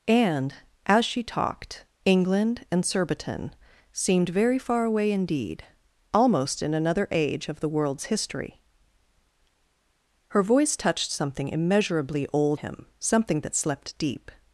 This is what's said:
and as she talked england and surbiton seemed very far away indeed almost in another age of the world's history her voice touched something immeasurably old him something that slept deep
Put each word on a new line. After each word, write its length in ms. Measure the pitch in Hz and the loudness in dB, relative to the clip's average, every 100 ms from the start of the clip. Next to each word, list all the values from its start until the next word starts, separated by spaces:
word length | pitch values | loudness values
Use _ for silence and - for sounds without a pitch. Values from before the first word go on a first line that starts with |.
| - | 4
and 460 | 233 220 147 135 - _ _ | 4 4 0 -2 -6 _ _
as 200 | - 214 | 2 2
she 180 | 233 247 | 2 -4
talked 640 | 226 - - - - - _ _ | -6 -4 -4 -4 -14 -18 _ _
england 600 | 196 185 180 196 220 240 - | 2 4 4 2 0 -2 -2
and 140 | 175 | -2
surbiton 680 | - 196 180 156 - 101 165 - - _ _ | 0 -2 -2 -4 -6 -8 -10 -14 -20 _ _
seemed 360 | - - 185 180 | -6 2 2 2
very 280 | 180 233 254 | 0 0 0
far 280 | - 233 | -2 -2
away 260 | 226 220 208 | 0 0 0
indeed 520 | 202 185 151 101 80 - _ _ _ _ | -2 -2 -4 -4 -10 -16 _ _ _ _
almost 480 | 208 254 165 139 - | 2 4 4 0 -4
in 120 | 151 | -2
another 340 | 156 160 170 202 | 0 0 0 0
age 380 | 170 151 143 - | 0 0 -2 -8
of 100 | 151 | -6
the 100 | 156 | -2
world's 360 | 151 147 139 | 0 -2 -4
history 540 | - 214 - 139 - - _ _ _ _ _ _ _ _ _ _ _ _ _ _ _ _ _ | -4 -4 -4 -8 -10 -12 _ _ _ _ _ _ _ _ _ _ _ _ _ _ _ _ _
her 140 | 208 | 0
voice 340 | 196 262 302 - | 4 4 4 0
touched 340 | 185 - - | -2 -2 -4
something 380 | - 143 135 151 | -4 -4 -4 -4
immeasurably 800 | 156 170 202 202 165 135 147 139 | 0 2 2 2 -2 -2 -4 0
old 280 | 147 147 | 2 2
him 340 | 147 - - - _ | 0 -6 -12 -20 _
something 440 | - 226 226 151 | 0 0 2 -2
that 140 | - - | -2 -2
slept 420 | 156 143 - - | -2 -4 -8 -4
deep 340 | 156 - - - _ | -4 -4 -12 -20 _